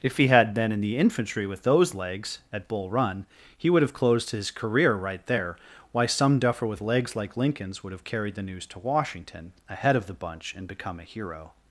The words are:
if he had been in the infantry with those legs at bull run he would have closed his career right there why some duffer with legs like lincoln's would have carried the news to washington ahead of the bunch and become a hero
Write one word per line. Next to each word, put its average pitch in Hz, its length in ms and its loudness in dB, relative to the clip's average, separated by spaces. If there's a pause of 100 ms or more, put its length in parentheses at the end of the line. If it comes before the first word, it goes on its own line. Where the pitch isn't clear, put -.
if 135 140 -2
he 139 100 6
had 117 260 8
been 110 180 0
in 107 100 -2
the 104 160 0
infantry 123 480 2
with 98 180 -8
those 165 300 4
legs 95 460 -8 (120)
at 104 160 -8
bull 101 220 -4
run 101 360 -2 (300)
he - 140 0
would 170 140 6
have 131 100 0
closed 120 380 2
his 104 180 -4
career 117 460 2
right 95 320 -6
there 92 300 -2 (340)
why 120 160 2
some 139 320 4
duffer 120 260 2
with 107 160 -4
legs 120 340 -2
like 101 220 -6
lincoln's 120 460 -4
would 95 100 -10
have 92 100 -14
carried 104 320 -4
the 104 60 -8
news 95 260 -10
to - 120 -16
washington 90 720 -4 (180)
ahead 131 260 2
of 104 120 0
the 98 60 -10
bunch 82 440 -10
and 95 100 -10
become 92 320 -10
a 85 40 -14
hero 82 480 -12 (180)